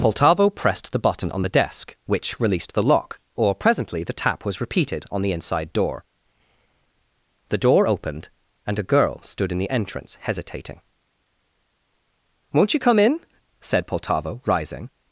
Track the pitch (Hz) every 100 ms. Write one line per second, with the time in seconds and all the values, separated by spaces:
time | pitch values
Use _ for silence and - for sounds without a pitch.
0 | 117 - 147 175 202 202 104 - - 123
1 | 110 90 87 95 92 139 107 - - -
2 | - 98 - - 113 90 - - 113 147
3 | - - _ - 107 98 220 226 110 85
4 | 85 - 131 82 101 95 117 190 147 78
5 | - 98 98 85 - 85 80 107 87 62
6 | _ _ _ _ _ _ _ _ _ _
7 | _ _ _ _ _ 101 123 160 170 101
8 | - 73 - _ _ _ - 104 98 139
9 | 92 58 - - 92 90 98 123 104 -
10 | - - - 101 - - - - _ _
11 | _ _ _ _ _ _ _ _ _ _
12 | _ _ _ _ _ 143 208 277 247 220
13 | 214 320 _ _ _ _ - 92 87 87
14 | - 78 80 117 - 87 78 67 120 _
15 | _